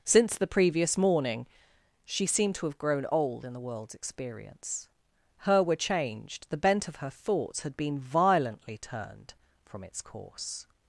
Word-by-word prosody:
Since 220 Hz, -1 st, +7 dB
the 190 Hz, -, 0 dB
previous 170 Hz, -3 st, +3 dB
morning, 145 Hz, -12 st, +2 dB, 0.6 s
she 195 Hz, -, -1 dB
seemed 200 Hz, +1 st, +3 dB
to -, -, -5 dB
have 145 Hz, -2 st, -5 dB
grown 145 Hz, -2 st, 0 dB
old 135 Hz, -6 st, 0 dB
in 125 Hz, -1 st, -10 dB
the 125 Hz, -, -10 dB
world's 115 Hz, -2 st, -9 dB
experience; 120 Hz, -4 st, -8 dB, 0.5 s
her 195 Hz, -1 st, +5 dB
were 170 Hz, -2 st, +2 dB
changed, 150 Hz, -, -3 dB
the 160 Hz, -, -3 dB
bent 195 Hz, +4 st, +3 dB
of 170 Hz, -, -11 dB
her 135 Hz, -, -7 dB
thoughts 200 Hz, +9 st, -2 dB
had 150 Hz, -4 st, -8 dB
been 145 Hz, -1 st, -3 dB
violently 135 Hz, -, +2 dB
turned 105 Hz, -, -11 dB, 0.3 s
from -, -, -14 dB
its -, -, -9 dB
course. -, -, -10 dB
150 Hz, 160 wpm, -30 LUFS, 125-190 Hz, 0.6 s, Since